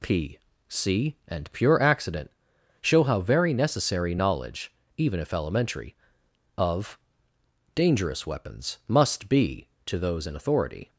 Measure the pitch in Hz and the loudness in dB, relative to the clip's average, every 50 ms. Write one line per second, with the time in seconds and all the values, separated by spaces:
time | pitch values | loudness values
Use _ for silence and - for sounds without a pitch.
0 | - - 104 87 76 69 - _ _ _ _ _ _ _ - - - 101 92 104 | 0 0 0 0 0 -4 -10 _ _ _ _ _ _ _ -6 -2 0 0 0 2
1 | 135 156 - _ _ - 87 80 73 - - - 117 131 160 - 135 147 143 - | 0 -2 -6 _ _ -10 -8 -8 -8 -10 -4 2 4 4 4 6 4 4 2 2
2 | - - 80 78 71 - _ _ _ _ _ _ _ _ _ _ - - 156 165 | -2 -6 -6 -8 -10 -10 _ _ _ _ _ _ _ _ _ _ 0 4 4 4
3 | 151 135 120 98 90 98 127 165 175 170 139 117 139 156 - 98 - - 98 90 | 4 4 2 2 2 2 2 2 2 2 2 0 0 0 -2 -4 -2 -2 0 0
4 | 87 87 87 87 95 98 87 67 62 58 - - - - _ _ _ _ _ - | 0 0 0 2 2 2 0 0 -4 -10 -10 -12 -14 -14 _ _ _ _ _ -2
5 | 160 139 95 85 78 - 92 85 76 78 90 120 123 - - 67 57 - _ _ | -2 0 0 -2 -4 -4 -4 -4 -4 -2 0 -2 -2 -2 -4 -10 -10 -12 _ _
6 | _ _ _ _ _ _ _ _ _ _ _ - 95 87 85 90 101 - - _ | _ _ _ _ _ _ _ _ _ _ _ -2 0 0 0 -2 -6 -8 -14 _
7 | _ _ _ _ _ _ _ _ _ _ _ _ _ _ _ - 170 180 147 104 | _ _ _ _ _ _ _ _ _ _ _ _ _ _ _ 2 4 4 4 4
8 | 92 78 - - - 78 73 - _ - 55 55 - - - _ _ - 113 143 | 2 -2 -4 -6 -6 -6 -8 -8 _ -14 -14 -10 -10 -10 -12 _ _ 2 4 4
9 | 143 - - - - - 135 139 117 73 - - - _ _ _ _ - - 87 | 4 4 2 -6 0 2 2 2 4 2 -2 -10 -16 _ _ _ _ -6 -4 -2
10 | 90 87 85 82 80 82 73 78 - 139 151 131 78 58 - 52 - _ _ | 0 -2 -2 -2 -4 -6 -8 -6 -2 0 0 0 0 -2 -6 -14 -16 _ _